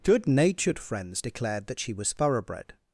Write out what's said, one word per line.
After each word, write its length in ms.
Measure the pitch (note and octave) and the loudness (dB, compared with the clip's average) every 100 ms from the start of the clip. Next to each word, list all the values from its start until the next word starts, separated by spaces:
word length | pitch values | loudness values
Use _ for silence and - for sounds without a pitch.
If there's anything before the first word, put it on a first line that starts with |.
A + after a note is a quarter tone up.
Good 240 | - A3+ D#3+ | 4 4 6
natured 520 | C3+ F3 F3+ F3 - | 4 4 2 -2 -2
friends 420 | - G#2+ F2+ F#2 | -6 -8 -6 -8
declared 480 | A2+ - A2+ G#2 G2 | -8 -4 -2 -2 -6
that 140 | - | -8
she 160 | - | -6
was 180 | G2+ G#2 | -4 -6
thoroughbred. 640 | - D3 B2 - F#2+ - - _ | 0 2 2 -2 -12 -12 -20 _